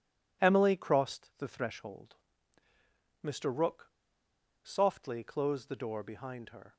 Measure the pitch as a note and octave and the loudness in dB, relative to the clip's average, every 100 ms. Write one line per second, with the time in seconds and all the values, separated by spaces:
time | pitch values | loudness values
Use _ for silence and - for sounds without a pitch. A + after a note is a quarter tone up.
0 | _ _ _ _ F#3 G3 G3 F#3 - C#3+ | _ _ _ _ 6 6 4 2 4 2
1 | C3+ - _ _ C3+ - A#2 - G#2+ G2 | 2 -8 _ _ -10 -4 -6 -6 -14 -16
2 | A2 - _ _ _ _ _ _ _ _ | -18 -20 _ _ _ _ _ _ _ _
3 | _ _ D3+ C3 D3 B2 E3 - - _ | _ _ -8 -4 -4 0 -2 -2 -20 _
4 | _ _ _ _ _ _ - - G3 - | _ _ _ _ _ _ -8 2 2 2
5 | - A#2 - - C#3+ C#3+ - B2 A#2 A2 | -8 -8 -6 -2 0 -2 -6 -8 -6 -6
6 | G#2 G#2 C3 B2 A2+ G#2+ - | -8 -10 -10 -12 -14 -16 -20